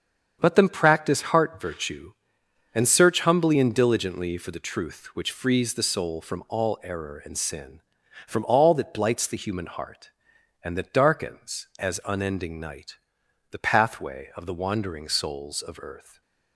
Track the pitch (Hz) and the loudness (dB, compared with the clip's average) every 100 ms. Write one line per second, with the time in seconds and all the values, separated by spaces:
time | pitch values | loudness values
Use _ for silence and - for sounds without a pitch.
0 | _ _ _ _ 175 180 185 - 156 156 | _ _ _ _ 4 6 4 6 6 6
1 | - 139 - 165 156 - 87 76 - 71 | 2 -2 4 2 2 -2 -8 -6 -8 -8
2 | 80 _ _ _ _ _ _ 113 120 - | -14 _ _ _ _ _ _ 0 2 6
3 | 180 175 170 175 165 147 127 110 123 110 | 6 6 2 4 4 4 4 4 4 2
4 | 95 87 90 87 - 82 - - 80 - | 0 -4 -6 -6 -8 -12 -8 -6 -6 -10
5 | - - - - 131 127 117 - 107 104 | -12 -8 -8 -2 2 2 0 -4 -4 -2
6 | 85 80 - 90 - 113 113 - 92 85 | -4 -6 -8 -10 -6 -2 -2 -2 -6 -10
7 | 76 71 76 78 - 80 65 71 _ _ | -10 -14 -12 -8 -6 -8 -14 -20 _ _
8 | _ - - 117 107 127 160 156 - 104 | _ -20 -6 -4 2 4 6 4 -2 -2
9 | 107 117 - 107 - 90 82 - 67 - | 0 0 -4 -6 -6 -8 -8 -10 -12 -14
10 | - _ _ _ _ _ 90 87 - 131 | -20 _ _ _ _ _ -6 -6 -2 2
11 | 143 156 60 - - - - - 98 85 | 4 2 -6 -12 -14 -14 -14 -6 -6 -4
12 | - 98 98 95 87 82 80 71 - - | -4 -2 -2 -4 -6 -10 -12 -14 -18 -20
13 | _ _ _ _ _ - - 110 113 - | _ _ _ _ _ -8 2 4 2 -2
14 | 73 65 69 - 87 87 92 107 98 78 | -10 -10 -14 -14 -10 -6 -2 -2 -4 -10
15 | 76 - 78 71 71 71 - 82 73 67 | -4 -4 -4 -8 -8 -10 -10 -14 -14 -16
16 | - _ _ _ _ | -20 _ _ _ _